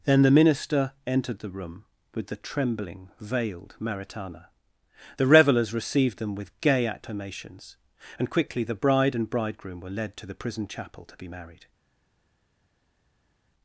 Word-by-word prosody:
Then 135 Hz, -1 st, +6 dB
the 135 Hz, -, +7 dB
Minister 145 Hz, -2 st, +4 dB
entered 130 Hz, -4 st, -2 dB
the 105 Hz, -3 st, -9 dB
room 90 Hz, -3 st, -11 dB, 0.3 s
with -, -, -5 dB
the -, -, -7 dB
trembling, 105 Hz, -9 st, -5 dB
veiled 105 Hz, -5 st, -5 dB
Maritana, 100 Hz, -5 st, -8 dB, 0.7 s
the 130 Hz, -, +2 dB
revellers 135 Hz, -7 st, +7 dB
received 125 Hz, 0 st, 0 dB
them 105 Hz, -3 st, -5 dB
with 100 Hz, -2 st, -12 dB
gay 135 Hz, -6 st, +3 dB
acclamations, 100 Hz, -3 st, -9 dB, 0.4 s
and -, -, -2 dB
quickly 120 Hz, -, -1 dB
the 115 Hz, 0 st, -5 dB
bride 135 Hz, +3 st, +3 dB
and 115 Hz, -2 st, -2 dB
bridegroom 110 Hz, -6 st, -5 dB
were 90 Hz, +2 st, -12 dB
led 105 Hz, 0 st, -6 dB
to -, -, -12 dB
the 95 Hz, -1 st, -11 dB
prison 110 Hz, -3 st, -7 dB
chapel -, -, -12 dB
to -, -, -22 dB
be 90 Hz, -, -13 dB
married. 85 Hz, -1 st, -16 dB
110 Hz, 145 wpm, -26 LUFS, 95-130 Hz, 0.7 s, the